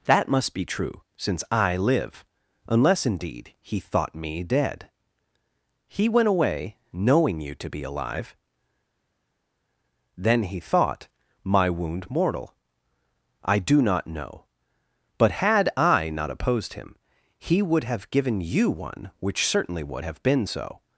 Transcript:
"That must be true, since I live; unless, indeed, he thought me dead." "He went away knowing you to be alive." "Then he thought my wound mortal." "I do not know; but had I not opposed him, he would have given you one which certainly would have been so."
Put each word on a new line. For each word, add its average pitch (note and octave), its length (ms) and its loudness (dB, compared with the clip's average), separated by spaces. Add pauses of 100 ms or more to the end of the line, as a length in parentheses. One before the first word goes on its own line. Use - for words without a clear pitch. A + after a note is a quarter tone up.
"That D3 220 4
must C3 260 0
be F#2 120 -4
true, - 380 -6 (120)
since F2+ 360 -4
I G2 260 2
live; F#2+ 480 -2 (420)
unless, C#3 380 4
indeed, E2 560 -6
he - 180 -6
thought - 360 -2
me D#2+ 280 -6
dead." B2 460 -2 (1000)
"He G#3+ 220 0
went A3+ 180 4
away G#2+ 500 0 (140)
knowing A2 480 2
you C#2+ 140 -6
to - 160 -10
be D2 140 -8
alive." C#2 520 -6 (1800)
"Then A2 280 2
he F2+ 160 -6
thought A#2+ 480 0 (340)
my F#2+ 260 4
wound E2+ 400 -4
mortal." A#2+ 460 -2 (880)
"I G2+ 160 2
do C#3 240 4
not F#2+ 240 2
know; D2 380 -10 (760)
but A2 140 6
had G3+ 420 2
I C3 360 2
not D2+ 200 -4
opposed A2+ 440 -2
him, - 220 -14 (420)
he F#3+ 240 2
would D#3+ 220 2
have A2+ 260 -6
given C3 320 0
you D#3 280 0
one F2 400 -8 (100)
which - 260 -2
certainly F2 380 -2
would C#2+ 200 -8
have F2 220 -10
been C3 240 2
so." - 360 -8 (160)